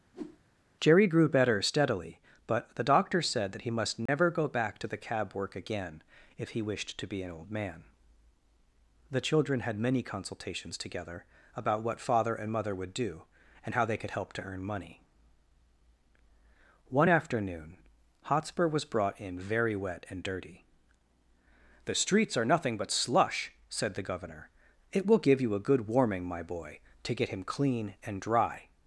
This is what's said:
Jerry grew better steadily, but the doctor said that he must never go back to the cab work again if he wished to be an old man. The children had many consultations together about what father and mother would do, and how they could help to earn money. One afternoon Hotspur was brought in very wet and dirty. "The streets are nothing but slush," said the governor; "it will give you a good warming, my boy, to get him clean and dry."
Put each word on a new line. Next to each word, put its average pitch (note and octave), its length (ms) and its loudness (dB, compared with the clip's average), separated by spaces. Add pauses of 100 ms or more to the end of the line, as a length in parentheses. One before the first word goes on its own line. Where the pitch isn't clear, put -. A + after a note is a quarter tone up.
(800)
Jerry F#3 280 8
grew D#3+ 200 6
better B2 340 4
steadily, G2 600 0 (260)
but - 280 -2
the B2 80 -2
doctor D#3+ 380 4
said G2+ 300 -2
that G2+ 100 -12
he A#2+ 80 -4
must A2+ 300 -2
never D3 300 2
go D#3+ 180 0
back A2 300 -2
to A2+ 100 -8
the G#2 100 -6
cab G#2+ 360 -4
work G2 200 -4
again F#2 480 -6 (360)
if A#2 120 -8
he A#2 120 -4
wished G#2+ 360 -6
to - 100 -8
be F#2+ 140 -6
an F2+ 100 -8
old E2 200 -12
man. F#2+ 320 -6 (1300)
The C3 100 0
children C#3 400 2
had G#2+ 160 -4
many B2 240 2
consultations - 760 -8
together F2 480 -10 (300)
about A2 280 0
what A2+ 160 -2
father A2+ 340 2
and G#2+ 180 -4
mother G#2 220 0
would F#2 200 -6
do, A2+ 300 -4 (420)
and A2 80 -6
how A#2+ 100 2
they A2 140 0
could - 140 -8
help G2 220 -6
to G2+ 80 -8
earn F#2+ 220 -8
money. F#2+ 380 -6 (1800)
One D3 240 4
afternoon F#2+ 720 0 (460)
Hotspur D#3 440 0
was D3+ 160 0
brought G2+ 360 0
in F#2 200 -8
very A2 340 0
wet F#2+ 360 -6
and F#2 120 -8
dirty. F#2+ 420 -8 (1200)
"The G#2+ 80 -2
streets - 420 2
are A#2+ 80 2
nothing B2 320 2
but G2+ 140 -4
slush," - 640 0 (180)
said G#2+ 240 -4
the G2+ 80 -6
governor; F2 480 -8 (420)
"it F#3+ 140 0
will A3 120 6
give C3+ 220 6
you A2+ 140 0
a G2+ 120 -2
good B2+ 220 4
warming, G#2+ 380 2
my F2 160 -6
boy, E2 380 -8 (240)
to B2+ 100 -4
get A#2 160 -2
him G2 120 -6
clean A#2 640 -2
and G2 180 -6
dry." G#2 460 2 (180)